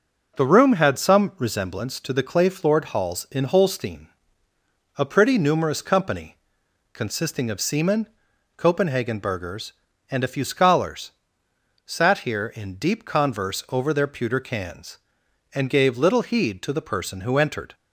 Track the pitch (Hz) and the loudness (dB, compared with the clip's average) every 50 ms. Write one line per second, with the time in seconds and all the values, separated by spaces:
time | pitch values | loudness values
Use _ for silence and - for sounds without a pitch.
0 | _ _ _ _ _ _ _ - 139 127 175 220 277 277 240 160 156 143 131 - | _ _ _ _ _ _ _ 0 2 6 6 6 6 6 4 4 4 2 2 2
1 | - - 190 202 202 180 - - 131 107 - 104 95 92 87 95 113 131 - - | 4 4 4 4 4 0 -4 -4 -4 -4 -2 -4 -4 -4 -6 -6 -8 -8 -8 -10
2 | - - 127 135 131 - - 170 180 190 185 - - 151 151 156 151 - - 107 | -8 -4 -4 -2 -4 0 0 2 2 2 0 0 0 2 2 2 0 -2 -4 -4
3 | 92 87 90 - - _ - 135 135 131 - 190 196 185 - - - 101 82 76 | -2 -2 -6 -8 -10 _ -6 -6 -4 2 4 4 4 4 0 -6 -8 -10 -10 -12
4 | 78 _ _ _ _ _ _ _ _ _ _ _ _ _ _ _ _ _ _ - | -18 _ _ _ _ _ _ _ _ _ _ _ _ _ _ _ _ _ _ -4
5 | 143 - - 196 214 262 262 226 147 143 160 160 165 156 139 - - - 190 190 | -4 2 4 4 6 6 4 2 2 2 0 0 0 -2 -4 -6 -2 0 0 0
6 | 185 - 104 87 80 78 _ _ _ _ _ _ _ _ _ _ _ _ _ - | 0 -2 -6 -8 -8 -16 _ _ _ _ _ _ _ _ _ _ _ _ _ -8
7 | 117 107 - - 165 151 - - 127 113 104 - - - - 147 160 185 202 220 | -6 -6 -4 -4 -4 -4 -2 -4 -4 -4 -4 -4 -4 -2 -2 0 0 2 0 0
8 | 214 _ _ _ _ _ _ _ _ _ _ - - 170 175 170 202 147 131 127 | -2 _ _ _ _ _ _ _ _ _ _ 0 2 2 2 4 0 0 0 -2
9 | 120 117 110 101 98 101 95 87 90 87 95 113 - - _ _ _ _ _ _ | -2 -2 -4 -4 -4 -4 -4 -4 -6 -10 -10 -10 -12 -14 _ _ _ _ _ _
10 | _ _ 143 127 127 - - 143 127 - - - 185 180 180 147 101 80 80 - | _ _ -4 -4 -4 -2 -2 -4 -6 -6 0 2 4 4 4 4 0 -4 -8 -14
11 | - - _ _ _ _ _ _ _ _ _ _ _ _ _ _ _ - - - | -16 -16 _ _ _ _ _ _ _ _ _ _ _ _ _ _ _ -14 -2 2
12 | 165 180 202 - - 135 110 104 104 113 - 113 104 95 92 95 - 165 226 - | 2 2 2 2 -2 -4 -4 -4 -4 -6 -8 -10 -10 -10 -8 -4 -2 -2 -2 -2
13 | - - - 156 143 139 110 104 95 95 95 - - - 131 127 127 156 156 143 | -6 -2 0 0 0 2 0 -2 -4 -4 -4 -8 -8 -4 -4 -2 -2 0 0 0
14 | 143 143 143 - 123 113 127 131 127 - 123 107 92 87 71 71 - - - _ | -2 -2 -2 -6 -4 -2 -2 -4 -4 -4 -6 -6 -6 -8 -12 -14 -18 -20 -20 _
15 | _ _ _ _ _ _ _ _ _ _ - 139 135 127 - 139 135 135 120 120 | _ _ _ _ _ _ _ _ _ _ -6 -4 -4 0 2 2 2 2 2 2
16 | 139 180 247 240 - - 233 233 185 117 98 92 - - 139 156 - - 110 92 | 2 2 2 2 -2 -2 -2 0 0 -2 -4 -6 -8 -6 -6 -6 -6 -4 -6 -6
17 | 85 - - 95 95 123 127 139 151 147 - - 65 - - _ _ _ | -6 -8 -10 -8 -4 0 2 2 2 0 -2 -10 -12 -12 -20 _ _ _